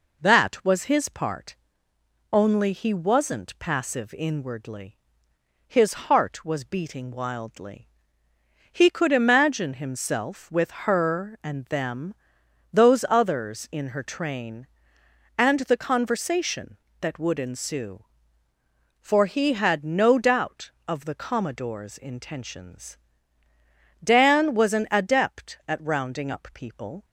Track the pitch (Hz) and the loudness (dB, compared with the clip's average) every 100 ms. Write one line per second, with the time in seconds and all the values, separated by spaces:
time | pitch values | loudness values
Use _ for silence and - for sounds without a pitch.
0 | _ _ 170 220 104 - 190 185 - 294 | _ _ 6 6 4 0 0 0 2 0
1 | - - 123 85 - - _ _ _ _ | 0 -6 -6 -6 -14 -20 _ _ _ _
2 | _ _ _ 208 214 208 202 185 226 196 | _ _ _ 2 4 2 0 -2 -4 -2
3 | 170 254 285 123 87 - - 143 - 135 | 2 2 0 -6 -8 -10 -4 -4 -4 -8
4 | 104 - 160 151 131 117 117 104 95 _ | -8 -6 -4 -4 -6 -10 -10 -14 -14 _
5 | _ _ _ _ _ _ _ 254 214 - | _ _ _ _ _ _ _ 4 4 2
6 | - 262 127 - 156 160 123 190 160 135 | 4 4 4 -6 -6 -6 -4 -6 -6 -10
7 | 127 123 123 120 113 - 101 - 117 _ | -10 -6 -6 -6 -10 -12 -14 -14 -20 _
8 | _ _ _ _ _ _ _ - 349 - | _ _ _ _ _ _ _ 2 2 4
9 | 330 269 233 247 302 254 160 127 139 127 | 2 4 4 4 4 0 -6 -6 -8 -8
10 | - 123 113 196 - 165 165 - - 185 | -4 -4 -4 -12 -4 -2 -2 -2 0 2
11 | 165 170 202 220 151 143 127 147 127 123 | 2 -2 -8 -12 -8 -8 -4 -4 -4 -8
12 | 170 - _ _ _ _ _ 180 240 254 | -12 -14 _ _ _ _ _ 6 6 6
13 | - 233 208 139 107 110 - 156 139 135 | 2 2 2 -2 -4 -10 -10 -8 -6 -8
14 | 123 - 160 131 113 113 131 _ _ _ | -10 -8 -6 -6 -10 -14 -18 _ _ _
15 | _ _ _ - 247 277 262 240 - 247 | _ _ _ 0 2 2 2 0 2 0
16 | 240 233 - 349 - - 98 104 _ _ | 0 -2 0 -2 -2 -6 -10 -18 _ _
17 | 165 - 165 151 127 127 - 147 107 95 | -8 -4 -2 -2 -4 -6 -6 -6 -8 -12
18 | _ _ _ _ _ _ _ _ _ _ | _ _ _ _ _ _ _ _ _ _
19 | - 208 202 285 285 220 202 156 151 175 | 2 4 4 2 0 2 0 0 -2 2
20 | 226 262 247 247 - - - _ - 160 | 4 6 4 2 -2 -10 -20 _ -8 -6
21 | 156 143 - 240 180 120 123 107 104 - | -6 -10 -4 -2 -2 -4 -8 -8 -12 -14
22 | 135 123 - 139 117 - 90 85 - - | -12 -12 -10 -12 -10 -14 -16 -18 -20 -20
23 | _ _ _ _ _ _ _ _ _ _ | _ _ _ _ _ _ _ _ _ _
24 | 170 240 269 294 311 220 220 220 220 208 | 4 6 6 4 2 2 2 0 0 -2
25 | 190 262 214 - - - - 156 156 147 | 2 0 0 -6 -20 -18 -8 -6 -2 -2
26 | 127 127 139 123 - - 120 - 107 170 | -2 -6 -6 -8 -10 -16 -16 -12 -12 -12
27 | _ | _